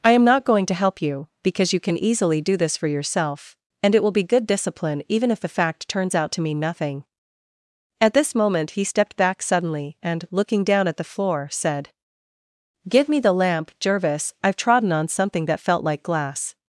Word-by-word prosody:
I 230 Hz, 0 st, +8 dB
am 240 Hz, 0 st, +7 dB
not 250 Hz, +2 st, +5 dB
going 210 Hz, -5 st, +4 dB
to 190 Hz, -, -1 dB
help 190 Hz, +1 st, 0 dB
you, 145 Hz, -3 st, -4 dB, 0.2 s
because 185 Hz, 0 st, +1 dB
you 185 Hz, -, +2 dB
can 170 Hz, -1 st, -3 dB
easily 195 Hz, -8 st, +2 dB
do 190 Hz, +6 st, 0 dB
this 165 Hz, -4 st, 0 dB
for 160 Hz, -, -3 dB
yourself. 145 Hz, 0 st, -3 dB, 0.3 s
And 200 Hz, +2 st, +4 dB
it 220 Hz, -2 st, +5 dB
will 210 Hz, -, +3 dB
be 205 Hz, -1 st, +2 dB
good 240 Hz, +6 st, +2 dB
discipline 170 Hz, -7 st, -2 dB
even 230 Hz, +3 st, +1 dB
if 215 Hz, -, -2 dB
the 180 Hz, -, -5 dB
fact 160 Hz, -1 st, -2 dB
turns 185 Hz, -2 st, -2 dB
out 155 Hz, -3 st, 0 dB
to 170 Hz, -, -2 dB
mean 155 Hz, -2 st, -3 dB
nothing." 155 Hz, -3 st, -4 dB, 0.9 s
At 220 Hz, +1 st, +4 dB
this 285 Hz, -1 st, +3 dB
moment 190 Hz, -8 st, +1 dB
he 200 Hz, -, -3 dB
stepped 205 Hz, +1 st, 0 dB
back 190 Hz, -1 st, +1 dB
suddenly, 160 Hz, -5 st, -2 dB
and, 170 Hz, 0 st, -4 dB
looking 200 Hz, +1 st, 0 dB
down 195 Hz, -3 st, +3 dB
at 160 Hz, -, -4 dB
the 170 Hz, -, -8 dB
floor, 170 Hz, -8 st, -3 dB
said: 145 Hz, -3 st, -3 dB, 1.0 s
"Give 270 Hz, +7 st, +4 dB
me 300 Hz, -2 st, +2 dB
the 205 Hz, -6 st, +4 dB
lamp, 180 Hz, -4 st, 0 dB
Jervis, 175 Hz, -7 st, 0 dB
I've 195 Hz, 0 st, +2 dB
trodden 235 Hz, -5 st, +3 dB
on 155 Hz, 0 st, 0 dB
something 185 Hz, -1 st, -1 dB
that 160 Hz, -1 st, -1 dB
felt 175 Hz, -3 st, 0 dB
like 150 Hz, -2 st, -2 dB
glass." 145 Hz, -6 st, -3 dB
180 Hz, 205 wpm, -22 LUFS, 155-205 Hz, 1.0 s, I